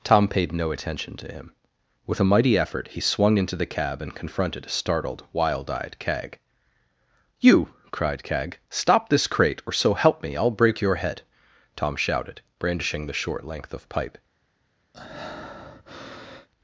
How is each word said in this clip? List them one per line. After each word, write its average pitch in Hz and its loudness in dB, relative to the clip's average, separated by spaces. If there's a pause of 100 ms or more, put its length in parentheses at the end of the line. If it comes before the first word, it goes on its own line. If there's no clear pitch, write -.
Tom 104 6
paid 90 0
no 82 -2
attention - -8
to - -12
him. - -14 (560)
With - -2
a 98 4
mighty 107 6
effort, 80 -2
he - -6
swung 104 4
into 92 0
the 85 -2
cab 71 -4
and 76 -8
confronted - -4
a - -10
startled, 78 -2
wild 73 0
eyed - -6
Cag. - -6 (1000)
"You!" 131 8 (220)
cried 73 -2
Cag. 67 -4 (100)
"Stop - 2
this - 4
crate, - 2
or - -6
so - -2
help - 2
me, 71 -6
I'll 110 2
break 113 4
your 98 2
head!" 80 -4 (520)
Tom 73 -2
shouted, - -4 (180)
brandishing 85 -2
the 71 -8
short - -4
length 78 -10
of - -14
pipe. - -6 (2500)